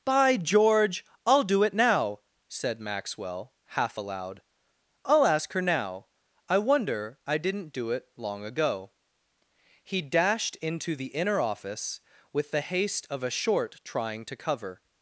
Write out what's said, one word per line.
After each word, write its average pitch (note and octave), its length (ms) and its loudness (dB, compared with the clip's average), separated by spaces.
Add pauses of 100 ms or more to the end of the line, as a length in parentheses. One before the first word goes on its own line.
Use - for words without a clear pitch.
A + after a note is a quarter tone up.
"By C4 320 4
George, G#3+ 680 4 (200)
I'll C4+ 180 6
do G3 200 4
it G#3 100 2
now," F3 460 2 (280)
said A2+ 320 -4
Maxwell, G2+ 720 -8 (120)
half - 320 -2
aloud. G2 460 -8 (640)
"I'll C#4+ 220 4
ask D#3 260 0
her F#3 100 -2
now. A2 440 -2 (420)
I F#3 100 2
wonder D#3 680 0
I D3+ 120 0
didn't F3+ 340 -4
do A#2 180 -4
it B2 260 -4
long G#2 280 -6
ago." A2 480 -4 (920)
He F#3 180 -4
dashed E3+ 540 0
into D#3+ 400 -4
the C3 120 -8
inner F#3 320 -2
office G#2+ 600 -6 (320)
with D3 180 -2
the D3+ 100 0
haste F#3 520 -2
of C3 140 -6
a B2 60 -2
short D#3 540 -2
trying A2+ 420 -6
to C3+ 100 -10
cover. A2 460 -6 (200)